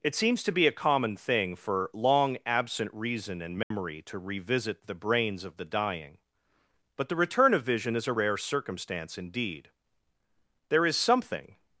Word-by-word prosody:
It 150 Hz, -1 st, 0 dB
seems 235 Hz, +2 st, +3 dB
to 205 Hz, -, 0 dB
be 180 Hz, -4 st, +5 dB
a -, -, +7 dB
common 135 Hz, -8 st, +1 dB
thing 100 Hz, -4 st, 0 dB
for 95 Hz, +1 st, -3 dB
long 130 Hz, +4 st, +3 dB
absent 120 Hz, -2 st, 0 dB
reason 110 Hz, -5 st, -5 dB
and 85 Hz, +3 st, -7 dB
memory 90 Hz, -7 st, -5 dB
to -, -, -10 dB
revisit 100 Hz, +4 st, -3 dB
the -, -, -7 dB
brains 105 Hz, 0 st, 0 dB
of 95 Hz, -, -13 dB
the -, -, -8 dB
dying, 85 Hz, -4 st, -4 dB, 0.8 s
but 140 Hz, -1 st, -4 dB
the 175 Hz, -, -3 dB
return 230 Hz, +9 st, +6 dB
of 175 Hz, -10 st, +3 dB
vision 115 Hz, -1 st, -1 dB
is 115 Hz, -, -4 dB
a 125 Hz, -, +1 dB
rare 105 Hz, -4 st, +1 dB
circumstance 90 Hz, -, -5 dB
indeed. 90 Hz, -, -6 dB, 1.0 s
There 160 Hz, +2 st, +5 dB
is 165 Hz, -, +2 dB
something 245 Hz, +1 st, +1 dB
110 Hz, 170 wpm, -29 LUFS, 95-140 Hz, 1.0 s, a